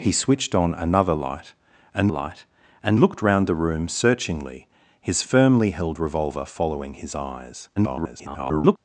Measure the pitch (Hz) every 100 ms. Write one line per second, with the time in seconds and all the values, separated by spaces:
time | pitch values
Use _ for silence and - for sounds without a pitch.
0 | 107 - - 135 - 98 87 82 85 95
1 | 90 78 67 71 - _ _ _ _ 107
2 | 101 73 73 - - _ _ _ 107 107
3 | 190 - 104 98 98 82 82 80 82 -
4 | 120 123 - 80 67 64 _ _ _ _
5 | - 90 - 131 131 123 107 87 85 78
6 | 80 78 76 71 67 - 82 73 69 69
7 | 73 76 69 65 64 62 - - 104 65
8 | 80 60 - 71 67 76 110 -